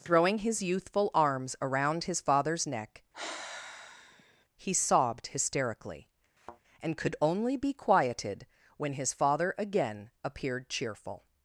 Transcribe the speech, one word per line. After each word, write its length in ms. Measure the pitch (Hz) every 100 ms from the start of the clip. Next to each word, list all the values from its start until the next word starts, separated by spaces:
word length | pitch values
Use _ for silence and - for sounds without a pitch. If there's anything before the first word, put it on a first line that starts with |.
Throwing 360 | - 170 175 214
his 240 | 214 220
youthful 480 | 185 185 - 202 202
arms 420 | - 147 131 131 -
around 440 | 135 135 143 165
his 180 | 180 170
father's 440 | - 139 143 165 156
neck, 380 | 117 107 - _ - - - - - - - - - - - _ _ _
he 180 | _ -
sobbed 540 | 180 - 175 127 117 -
hysterically, 840 | 143 - 147 123 107 107 73 - _ _ _ - - _ _
and 160 | 165 156
could 180 | 151 -
only 340 | 151 185 240 269
be 160 | 277
quieted 720 | - - 190 131 117 107 95 - _ _ -
when 180 | 147
his 180 | 131 131
father 420 | - 143 147 180 -
again 540 | 208 196 123 104 104 _
appeared 440 | 139 - 139 127 131
cheerful. 540 | - 120 101 - 98 _ _